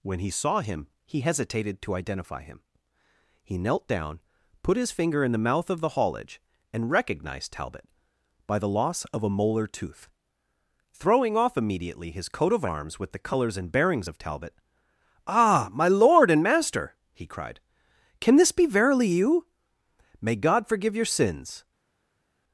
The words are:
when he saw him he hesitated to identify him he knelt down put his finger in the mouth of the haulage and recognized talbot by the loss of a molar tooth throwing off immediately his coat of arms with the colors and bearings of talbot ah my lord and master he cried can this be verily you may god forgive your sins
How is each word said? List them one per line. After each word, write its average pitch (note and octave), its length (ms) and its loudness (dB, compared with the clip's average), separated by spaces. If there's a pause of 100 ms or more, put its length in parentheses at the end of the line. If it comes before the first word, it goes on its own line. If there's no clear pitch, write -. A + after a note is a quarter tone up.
when F#2 180 -6
he F#2+ 100 -4
saw E3+ 320 -2
him F2 260 -8 (180)
he D3 160 -6
hesitated A2+ 640 -4
to G#2 100 -6
identify F2+ 480 -6
him C#2+ 220 -20 (800)
he F#2 160 -6
knelt A2 280 -2
down E2 340 -4 (420)
put F#3+ 160 0
his B3 140 -2
finger D3+ 340 0
in B2 60 0
the A2 140 0
mouth D3 240 0
of E3+ 120 -2
the D#3+ 80 -2
haulage D#2+ 500 -4 (320)
and A2+ 180 -4
recognized D2+ 640 -4
talbot - 320 -12 (600)
by G#2 120 -2
the G2+ 100 -2
loss A#2 440 -2
of G#2+ 100 -4
a G#2+ 80 0
molar G#2+ 360 0
tooth - 440 -14 (840)
throwing A3 420 2
off A#3+ 220 0
immediately F2 540 -4
his F2 180 -10
coat F3+ 240 2
of G3 100 0
arms D#2+ 340 -4
with F#2+ 140 -8
the - 60 -12
colors A#2 400 -2
and F2+ 120 -8
bearings C3+ 380 0
of D#2+ 140 -12
talbot D#2 340 -10 (720)
ah F#3+ 460 4
my D#3 160 0
lord A3+ 420 8
and D#3 140 6
master A#3 520 -2 (160)
he F2 140 -14
cried C2 340 -12 (600)
can A#3+ 140 6
this F4 160 8
be F4 160 4
verily A#3+ 400 4
you A3 400 2 (720)
may A2+ 140 0
god E3 320 2
forgive G#3 280 -2
your A3+ 140 -2
sins E2 560 -2 (880)